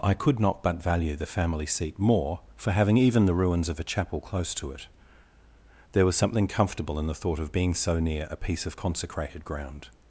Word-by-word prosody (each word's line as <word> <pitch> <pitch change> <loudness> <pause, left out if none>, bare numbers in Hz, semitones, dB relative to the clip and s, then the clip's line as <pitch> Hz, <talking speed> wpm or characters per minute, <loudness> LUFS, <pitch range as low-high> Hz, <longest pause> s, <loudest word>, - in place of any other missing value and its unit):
I 100 +1 +4
could 140 +3 +2
not 100 -3 +1
but 90 0 0
value 85 -3 0
the 75 +1 -6
family 80 -4 -2
seat 80 +2 -2
more, 95 -6 +2
for 110 - -2
having 105 +3 +5
even 120 -5 +6
the 90 - +3
ruins 90 -2 +1
of 85 -2 -5
a - - -4
chapel - - -3
close 90 -3 -4
to - - -5
it. - - -13 1.0
There 95 -1 +5
was 90 - +2
something 100 +1 +3
comfortable 95 -7 -1
in 75 - -3
the 80 - -2
thought 85 0 -3
of 80 -2 -6
being 90 0 +1
so 85 -1 +1
near 80 -2 -2
a - - -7
piece - - -4
of - - -7
consecrated - - -5
ground. 70 -3 -10
85 Hz, 215 wpm, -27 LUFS, 80-100 Hz, 1.0 s, even